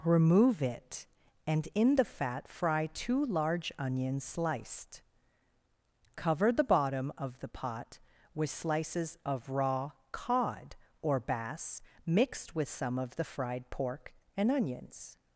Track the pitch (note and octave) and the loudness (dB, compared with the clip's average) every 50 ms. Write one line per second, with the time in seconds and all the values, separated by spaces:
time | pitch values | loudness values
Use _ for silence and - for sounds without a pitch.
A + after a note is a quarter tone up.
0 | D#3 E3 E3+ E3 D#3+ D#3+ E3+ G3 A#3+ C4 A3+ D#3 C#3 B2 - D3 - _ - - | 4 6 6 8 8 8 10 8 8 8 6 2 0 -2 -2 -4 -12 _ -14 -14
1 | - _ _ _ _ _ _ _ _ - D#3 D#3 - - _ G#3 A3+ B3+ C#4+ C4+ | -14 _ _ _ _ _ _ _ _ 0 0 2 0 0 _ 4 4 6 6 4
2 | A#3 - - - C#3+ B2 B2 C#3 - - - - F3+ E3 D#3 D#3 D#3 D#3 - - | 2 0 -2 -4 -4 -4 -4 -6 -8 -12 -6 -2 0 0 2 0 -2 -2 -6 -8
3 | - - B3 C4+ D4 C4 F#3+ D#3+ D3+ D#3 E3+ F3 - - - - C#3 C3 C3 C3 | -4 -2 0 0 0 0 0 0 0 0 -2 -2 -4 -8 -8 -4 -4 -2 0 0
4 | B2+ C3 C3+ C#3 - - - E3+ E3 E3 D3 A2+ G#2+ - - - - _ - - | 0 -2 -2 -4 -4 -6 -6 -2 -2 -2 -2 -4 -6 -10 -14 -14 -14 _ -20 -20
5 | _ _ _ _ _ _ _ _ _ _ _ _ _ _ _ _ _ _ _ _ | _ _ _ _ _ _ _ _ _ _ _ _ _ _ _ _ _ _ _ _
6 | _ _ _ - - E3 D#3 D3 G3 A3+ A#3+ C4+ C#4+ - G3+ D#3 C#3+ C3+ C3+ C3 | _ _ _ -4 0 0 2 4 4 4 4 2 4 4 4 4 4 2 0 -2
7 | C3 C#3+ - - C#3+ C3 B2 - - B2 - - - B2 A2+ A#2 C3+ _ - - | -2 -4 -4 -6 -8 -8 -6 -10 -12 -12 -10 -6 -6 -6 -6 -6 -10 _ -18 -20
8 | - _ _ _ _ _ _ D#3 D#3 C#3+ - - - D#3+ D#3 D#3+ D#3 - - F3 | -20 _ _ _ _ _ _ -4 -4 -4 -4 -6 -2 -2 -2 -2 -2 -2 -4 -4
9 | E3 D#3+ - _ _ C#3+ C#3 B2+ A#2 C3+ C3+ C#3 C3+ C3+ C3 C3 C3+ D3 - _ | -4 -4 -8 _ _ -4 -4 -4 -4 -4 0 0 2 2 2 0 -2 -6 -10 _
10 | _ _ - - - - B3 B3+ A#3 C#3+ G#2 - - C#3+ - - - _ _ _ | _ _ -12 -10 -2 0 2 2 2 0 -2 -6 -12 -16 -18 -20 -20 _ _ _
11 | - D#3 C#3 B2+ A2+ - B2+ A#2 A2+ A2+ C#3+ E3+ - - - - - - - - | 0 0 0 2 0 -2 -2 -2 -2 -6 -8 -8 -10 -12 -12 -14 -16 -20 -20 -10
12 | _ D#3+ E3 F#3+ A#3 - - - - - - D#3+ D3 - - - C#3+ B2 B2 C3 | _ 2 4 4 4 2 -2 -14 -14 -8 -4 -4 -4 -4 -4 -4 -4 -2 -2 -2
13 | C3 A#2+ - - D#3 - - - B2+ B2 B2 B2+ B2 _ - - C#3 B2 C3 - | -4 -4 -4 -6 -6 -6 -4 -6 -4 -4 -4 -6 -6 _ -6 -4 -4 -4 -4 -6
14 | - - - - _ _ _ - G3+ A#3 C#4 C#4+ G3+ C3+ B2 - - - - - | -12 -20 -20 -20 _ _ _ 0 0 2 2 2 0 -2 -4 -6 -10 -16 -18 -18
15 | - - - _ _ _ _ | -18 -20 -20 _ _ _ _